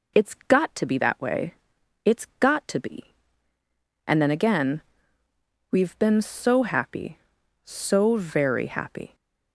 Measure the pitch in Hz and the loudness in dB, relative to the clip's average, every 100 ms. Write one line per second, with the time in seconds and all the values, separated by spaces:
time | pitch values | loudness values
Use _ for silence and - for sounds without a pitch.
0 | _ 208 220 - _ 269 320 - 131 131 | _ 2 2 -10 _ -2 -2 -6 -4 0
1 | 117 - 127 - 175 _ _ _ _ _ | 0 -2 -4 -4 -6 _ _ _ _ _
2 | - 233 - _ 254 302 - 135 - - | 0 0 -4 _ 2 2 -4 -6 -6 -14
3 | - _ _ _ _ _ _ _ _ _ | -20 _ _ _ _ _ _ _ _ _
4 | - 156 147 151 220 185 135 151 _ _ | 0 2 2 2 2 2 0 -4 _ _
5 | _ _ _ _ _ _ _ 185 180 - | _ _ _ _ _ _ _ 0 0 0
6 | 220 214 214 - 247 254 220 147 - - | 2 2 0 -2 2 2 2 -2 -4 -10
7 | - - _ _ _ _ - - - 196 | -12 -14 _ _ _ _ -18 -10 0 2
8 | 214 233 170 156 139 117 - - - - | 2 0 -2 0 0 0 -4 -6 -8 -12
9 | - _ _ _ _ | -14 _ _ _ _